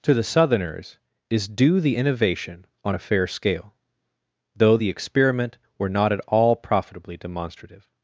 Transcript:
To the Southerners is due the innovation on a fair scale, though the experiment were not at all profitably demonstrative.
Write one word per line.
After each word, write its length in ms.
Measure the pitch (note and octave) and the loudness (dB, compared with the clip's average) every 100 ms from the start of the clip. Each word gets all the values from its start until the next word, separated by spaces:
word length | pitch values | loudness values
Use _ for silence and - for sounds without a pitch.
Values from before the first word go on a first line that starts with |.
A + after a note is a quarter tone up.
To 120 | - | 2
the 80 | B2 | 0
Southerners 720 | A2 E3 D#3+ A2+ E2+ F2 - _ _ _ _ | 2 0 2 2 -2 -8 -16 _ _ _ _
is 180 | A2+ G2+ | -4 -4
due 320 | G2+ C#3 F#3 | 2 2 4
the 180 | D#3 A#2 | 0 0
innovation 680 | C#3 B2 G#2+ E2+ - F2+ _ _ G2+ | -2 0 -2 -2 -8 -16 _ _ -6
on 100 | |
a 60 | F#2 | -6
fair 260 | - G2+ | -2 -2
scale, 480 | F#2 - G#2 F2+ - _ _ _ _ _ _ _ _ | 0 -2 -4 -4 -8 _ _ _ _ _ _ _ _
though 220 | _ A2 | _ 4
the 140 | A2+ G#2 | 4 0
experiment 680 | - - C#3 C3+ B2 A#2+ _ _ _ | -6 -4 0 2 0 -6 _ _ _
were 100 | G2 | -4
not 220 | G2+ G#2 | 0 0
at 80 | G2+ - | 0 0
all 300 | A2 A#2 A#2 | 2 2 0
profitably 580 | - G2+ - F2+ F2 | 0 -2 -2 -16 -16
demonstrative. 760 | F2 F#2 F2 E2+ - F2 F#2 _ _ | -14 -10 -8 -8 -12 -20 -20 _ _